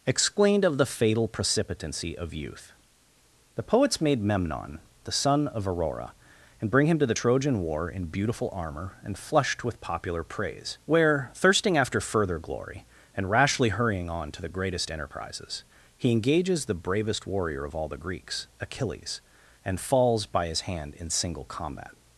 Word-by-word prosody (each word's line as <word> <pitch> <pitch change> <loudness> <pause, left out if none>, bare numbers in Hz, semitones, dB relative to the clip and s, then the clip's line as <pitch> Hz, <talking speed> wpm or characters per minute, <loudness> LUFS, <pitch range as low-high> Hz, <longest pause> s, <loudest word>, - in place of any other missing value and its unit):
EXPLAINED 205 -1 +5
OF 150 -7 +2
THE 140 - +5
FATAL 115 0 +2
PRECIPITANCY 85 -5 -2
OF 85 -2 -9
YOUTH. 75 -3 -11 0.8
The - - -5
poets 240 0 +4
made 140 -8 +2
Memnon 90 -10 -2 0.2
the - - -10
son 145 +1 +3
of 110 -3 -6
Aurora, 90 -2 -4 0.4
and 110 - -3
bring 135 +3 +6
him 170 0 +5
to 145 - +4
the 110 - +1
Trojan 125 +2 +3
war 80 0 -3
in 95 +1 -7
beautiful 100 +8 -3
armor, 85 0 -8
and - - -8
flushed - - +1
with - - -5
popular 85 -2 -5
praise; - - -6
where, 150 -5 +4
thirsting 190 -1 +5
after 125 -5 +3
further 95 -4 0
glory, - - -10 0.3
and 95 -1 -4
rashly 130 +1 +5
hurrying 100 -5 0
on 85 -3 -6
to - - -13
the - - -6
greatest 90 0 -3
enterprises, 75 -3 -8 0.3
he 125 - +2
engages 155 - +2
the - - -1
bravest 105 +5 -2
warrior 85 -7 -3
of 75 - -11
all 80 -1 -4
the 75 - -9
Greeks, - - -6
Achilles, - - -6 0.5
and 95 -2 -3
falls 120 -6 +3
by 85 - -1
his 80 -1 -1
hand 75 -6 -8
in 85 +2 -11
single 80 -4 0
combat. - - -10
100 Hz, 165 wpm, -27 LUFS, 85-135 Hz, 0.8 s, bring